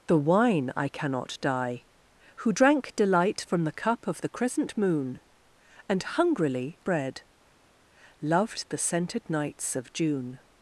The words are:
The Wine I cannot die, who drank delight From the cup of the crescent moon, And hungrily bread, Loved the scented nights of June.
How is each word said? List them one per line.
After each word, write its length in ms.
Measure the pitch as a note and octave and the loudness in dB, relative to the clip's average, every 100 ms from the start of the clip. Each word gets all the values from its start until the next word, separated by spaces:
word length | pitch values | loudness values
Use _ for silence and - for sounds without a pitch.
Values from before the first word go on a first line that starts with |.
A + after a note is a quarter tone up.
| - | 4
The 100 | E3 | 4
Wine 560 | C#3+ F#3+ A#3+ F3 B2+ | 6 4 4 2 0
I 140 | - C#3+ | -2 -4
cannot 480 | - D3 C3 - - | -4 -4 -4 -6 -4
die, 440 | D3 B2+ B2+ B2 _ _ _ _ - - | -2 -2 -2 -6 _ _ _ _ -20 -4
who 140 | A#3 | -2
drank 440 | F#3 C4 D4 - | 4 4 4 -2
delight 500 | - G3+ F3+ F#3 - - | -2 4 4 2 -2 -2
From 160 | F3+ | 0
the 80 | D#3 | 0
cup 360 | - A3 A#3 - | -2 -4 -2 -4
of 140 | E3 | -6
the 80 | D3 | -6
crescent 480 | - B3 - C4+ - | -4 -2 -2 -4 0
moon, 440 | G3 D#3 C3 C3 _ _ _ _ _ - - | 0 0 -2 -8 _ _ _ _ _ -20 -4
And 160 | F#3+ | -4
hungrily 760 | - - F4 D4 D3+ B2+ C3 - | -2 0 2 2 0 0 -6 -6
bread, 400 | - E3 C3 - - _ _ _ _ _ _ _ - _ | -2 0 -2 -8 -20 _ _ _ _ _ _ _ -20 _
Loved 480 | D3 E3 A3 - - | 0 2 2 -6 -8
the 80 | D3 | -4
scented 520 | - E3+ F3 A#3+ - | -2 0 -2 -6 -4
nights 460 | D#3 D3 - - | -2 -2 -6 -6
of 180 | C3 B2 | -6 -6
June. 460 | - D#3+ C#3 B2 C3 _ _ | -2 0 0 -4 -10 _ _